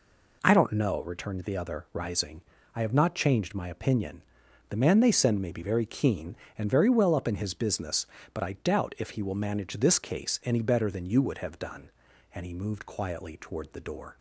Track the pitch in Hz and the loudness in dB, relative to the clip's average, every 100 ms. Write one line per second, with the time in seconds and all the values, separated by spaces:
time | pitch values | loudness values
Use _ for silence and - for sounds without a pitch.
0 | _ _ _ _ - 202 139 107 104 78 | _ _ _ _ 6 6 4 2 0 -2
1 | 80 87 104 95 90 95 87 78 - 87 | -4 -8 -6 -6 -4 -4 -4 -8 -8 -8
2 | 87 87 76 80 _ _ _ 117 113 127 | -4 -4 -6 -12 _ _ _ -4 0 2
3 | 170 - 147 123 95 98 90 87 - 127 | 2 2 2 2 0 -6 -8 -2 2 2
4 | 82 - _ _ _ _ _ 104 139 202 | 0 -10 _ _ _ _ _ 2 6 6
5 | 254 - 123 104 92 92 92 117 110 - | 6 4 4 2 -2 -6 -2 0 -2 0
6 | 139 90 82 113 - - 107 131 214 233 | 0 2 -6 -12 -16 -6 2 4 4 4
7 | 190 151 - 104 101 - 110 - 78 - | 4 2 0 -2 -4 -2 -2 -2 -4 -6
8 | - - - - 90 101 - 196 - - | -6 -16 -12 -8 -6 -2 0 0 -2 -6
9 | 113 - 98 98 104 104 95 104 143 - | -6 -4 -4 -2 -2 -2 -4 2 2 2
10 | - 73 - - 123 117 113 120 107 92 | -2 -8 -6 -6 0 0 2 2 2 -2
11 | 90 120 117 80 76 - - - 73 _ | 2 2 2 -4 -8 -8 -10 -10 -18 _
12 | _ _ _ 87 87 87 104 104 - - | _ _ _ -10 -8 -6 -6 -6 -8 -6
13 | 95 85 85 76 - 82 78 - 82 71 | -6 -6 -10 -14 -10 -8 -8 -12 -10 -10
14 | 71 - | -12 -16